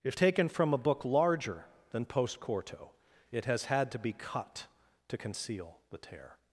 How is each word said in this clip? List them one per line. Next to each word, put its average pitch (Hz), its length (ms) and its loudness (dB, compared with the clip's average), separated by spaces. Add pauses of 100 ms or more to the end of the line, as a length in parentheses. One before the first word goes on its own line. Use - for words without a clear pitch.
If 131 140 -2
taken 185 340 6
from 156 240 2
a 139 60 4
book 135 260 2
larger 135 600 2 (240)
than 117 140 -2
post 123 340 0
quarto, - 540 -6 (400)
it 117 140 -4
has 120 200 0
had 135 260 2
to 123 60 -6
be 110 140 -2
cut - 560 -8 (400)
to - 100 -6
conceal 95 640 -8 (100)
the - 80 -12
tear. - 400 -16 (160)